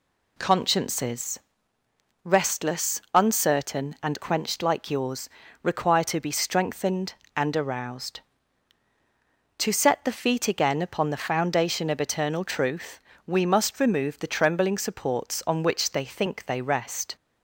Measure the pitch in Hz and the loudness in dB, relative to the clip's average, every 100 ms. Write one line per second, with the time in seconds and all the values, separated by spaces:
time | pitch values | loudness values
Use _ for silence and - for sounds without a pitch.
0 | _ _ _ _ - 185 - 190 - - | _ _ _ _ 2 2 4 -2 -2 -4
1 | 123 120 - - _ _ _ _ _ _ | -4 -6 -8 -10 _ _ _ _ _ _
2 | _ _ 175 190 - - 156 165 - - | _ _ 2 2 4 -2 -2 -2 -4 -4
3 | _ 180 214 - 165 143 - 139 143 - | _ 4 4 4 2 2 0 -6 -6 -4
4 | 151 143 - 165 - - 165 156 - 143 | -4 -4 -2 -2 -2 -2 0 0 -2 -2
5 | 131 131 - - - - 170 - 175 165 | -2 -6 -12 -16 -20 -4 -4 0 4 4
6 | 165 165 147 - - 185 185 - 190 185 | 2 -2 -2 -4 0 2 0 -2 -2 0
7 | 190 - _ - 147 156 139 123 123 127 | -4 -10 _ -2 0 0 -2 -4 -8 -10
8 | - - _ _ _ _ _ _ _ _ | -12 -14 _ _ _ _ _ _ _ _
9 | _ _ _ _ _ - - - 285 - | _ _ _ _ _ -4 -2 4 2 2
10 | 254 - 240 247 - 190 143 143 175 - | -2 -2 0 0 0 2 2 2 -2 -2
11 | 151 147 - 160 175 170 170 - 160 147 | -2 -2 -2 0 2 2 0 -2 -2 -2
12 | 147 - 147 160 185 - 131 165 - - | -2 -2 -2 -2 -4 0 0 -2 -12 -18
13 | _ - - 185 180 196 - - 269 160 | _ -20 -2 0 4 4 2 2 2 2
14 | 139 - 156 - 156 175 190 196 - - | 0 -4 -6 2 4 4 2 0 -4 -4
15 | 139 120 - - - 160 165 - - 147 | -2 -2 -4 -4 0 2 2 0 -2 -2
16 | 135 - 190 - - 127 127 135 117 - | -6 -4 -4 -4 -4 -4 0 -2 -2 -8
17 | - - _ _ | -8 -10 _ _